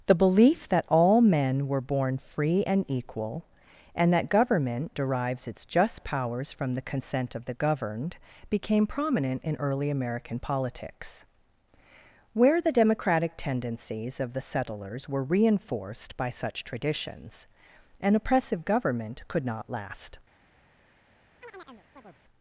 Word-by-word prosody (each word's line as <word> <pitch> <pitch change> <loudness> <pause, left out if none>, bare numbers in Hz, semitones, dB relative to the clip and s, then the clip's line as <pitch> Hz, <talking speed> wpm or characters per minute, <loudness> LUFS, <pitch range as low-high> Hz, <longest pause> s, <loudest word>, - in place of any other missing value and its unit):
The 195 - +8
belief 205 - +6
that 175 -3 +2
all 175 +8 +7
men 140 - +4
were 135 -1 -1
born 130 0 -1
free 160 +8 0
and 195 0 +1
equal, 125 +2 -6 0.5
and 170 +1 +4
that 170 - +1
government 160 - +2
derives 125 -2 -2
its 115 - -8
just 190 +6 +1
powers 130 0 -3
from 130 -3 -4
the 130 - -4
consent 130 -1 -4
of 115 +1 -9
the 125 - -6
governed, 135 +1 -3 0.3
became 210 +1 +2
prominent 165 - -1
in 155 -2 -2
early 145 0 -2
American 120 -4 -4
politics. 130 -1 -5 1.1
Where 270 +9 +6
the 330 -2 +2
democratic 205 - +3
tendencies 120 -2 -5
of 130 -2 -4
the 130 - -4
settlers 115 -3 -5
were 135 -1 -2
reinforced 150 - 0
by 125 -1 -3
such - - -5
traditions, 145 +5 -5 0.5
an 200 +2 +3
oppressive 220 -5 +2
government 125 - -1
could 165 -7 -2
not 110 -2 -6
last. - - -8
140 Hz, 125 wpm, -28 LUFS, 125-185 Hz, 1.1 s, The